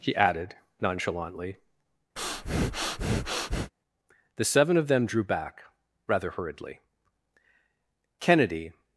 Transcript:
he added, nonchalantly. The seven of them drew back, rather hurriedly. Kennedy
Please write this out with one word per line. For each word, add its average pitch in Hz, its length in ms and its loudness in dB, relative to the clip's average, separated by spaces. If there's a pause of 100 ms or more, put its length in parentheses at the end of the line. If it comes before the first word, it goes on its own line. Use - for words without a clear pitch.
he - 140 -2
added, 90 400 2 (260)
nonchalantly. 90 760 -4 (2750)
The 117 80 0
seven 156 320 6
of 156 100 2
them 127 200 4
drew 110 160 0
back, 80 400 -4 (440)
rather 95 240 0
hurriedly. 73 480 -10 (1400)
Kennedy 82 520 4 (240)